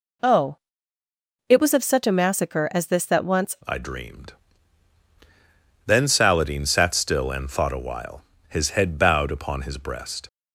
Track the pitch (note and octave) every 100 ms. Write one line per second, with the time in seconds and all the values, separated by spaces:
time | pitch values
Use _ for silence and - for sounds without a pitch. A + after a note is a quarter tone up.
0 | _ _ B3+ G#3 C#3 C#3+ _ _ _ _
1 | _ _ _ _ _ B3+ D4 C#4 - C4
2 | A#3 F#3 F3+ G3 E3+ E3 D3+ F3+ E3+ F3
3 | - E3+ E3+ F#3 F#3+ - - C2 C#2 B1
4 | A#1+ - - - _ _ _ _ _ _
5 | _ _ - _ _ _ _ _ - A2
6 | C#3 - G#2+ E2+ D2+ C#2+ C#2+ - F2 -
7 | - D2 C2 C2+ C2+ - C#2+ C2+ B1 A#1+
8 | - - _ _ _ E2 D2 - F#2 D2+
9 | F2+ D#2 C#2+ C#2+ - C#2 C2+ C#2 C2+ B1
10 | - - - _ _